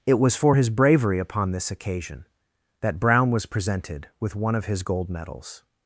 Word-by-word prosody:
It 135 - +5
was 130 -2 +3
for 145 +4 +4
his 135 -4 +3
bravery 130 -5 +4
upon 95 +2 -3
this 90 +1 -4
occasion 90 -4 -9 0.5
that 80 - -3
Brown 120 +2 +5
was 110 -6 -1
presented 95 -8 -6
with 110 -2 -5
one 110 +2 -2
of 110 -4 -3
his 100 -3 -3
gold 90 -1 -4
medals. 80 -2 -12
105 Hz, 185 wpm, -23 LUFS, 90-120 Hz, 0.5 s, It